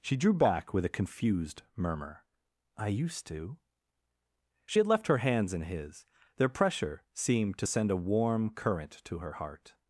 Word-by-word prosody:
She 135 - -1
drew 210 +10 +5
back 175 - +3
with 95 -2 +2
a 90 - -2
confused 95 -5 -1
murmur. 75 -4 -5 0.5
"I 105 - -5
used 160 +11 -2
to." 80 0 -10 1.1
She 215 - +3
had 215 0 +7
left 220 -1 +4
her 160 - +6
hands 115 -7 +2
in 85 -3 -3
his: 80 -4 -9 0.3
their 130 - +4
pressure 185 - 0
seemed 110 -6 +1
to - - -2
send 110 -3 +1
a 95 -2 0
warm 110 +2 +2
current 95 -9 -3
to - - -7
her - - -9
heart. - - -11
105 Hz, 170 wpm, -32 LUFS, 90-130 Hz, 1.1 s, had